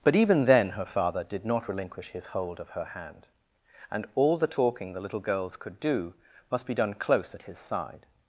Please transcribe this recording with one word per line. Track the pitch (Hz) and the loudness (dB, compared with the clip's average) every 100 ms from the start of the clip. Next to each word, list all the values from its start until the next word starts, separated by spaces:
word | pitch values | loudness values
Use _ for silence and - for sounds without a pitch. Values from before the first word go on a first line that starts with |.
But | 151 | 6
even | 180 220 170 | 6 6 6
then | 127 127 98 | 8 8 6
her | 98 | -2
father | 92 98 87 90 | -2 0 0 0
did | 85 98 | -6 -6
not | 110 117 - | -2 -2 -2
relinquish | 98 92 - 90 | -6 -6 -10 -10
his | 90 - | -12 -6
hold | 98 90 87 | -6 -6 -8
of | 85 | -10
her | 90 82 | -8 -8
hand, | 92 80 - _ _ _ _ _ - - | -10 -14 -16 _ _ _ _ _ -20 -8
and | 104 104 - | -8 -4 2
all | 143 165 | 2 2
the | 156 | 0
talking | - 123 120 92 | 2 0 0 -10
the | 90 | -8
little | 98 107 | -6 -6
girls | 101 95 92 - | -2 -2 -2 -8
could | 110 95 | -14 -6
do | 151 127 85 - _ - _ | -2 -2 -2 -12 _ -20 _
must | 127 - | -6 -2
be | |
done | 120 107 | -2 -2
close | 104 - 123 - | -2 0 0 0
at | - | -14
his | - 90 | -14 -16
side. | - 98 76 78 _ _ | -6 -6 -6 -12 _ _